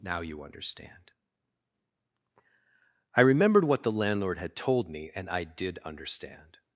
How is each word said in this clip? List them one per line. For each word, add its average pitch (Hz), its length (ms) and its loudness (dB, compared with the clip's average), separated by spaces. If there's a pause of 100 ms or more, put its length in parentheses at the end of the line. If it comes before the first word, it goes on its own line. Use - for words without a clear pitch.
Now 87 200 -4
you 78 220 -10
understand." - 680 -14 (2000)
I 120 80 6
remembered 170 440 6
what 143 180 2
the 113 80 2
landlord 101 460 0
had 85 180 -10
told 123 340 0
me, 78 240 -12
and 92 160 -10
I 90 140 -4
did 85 360 -6
understand. 76 800 -14 (160)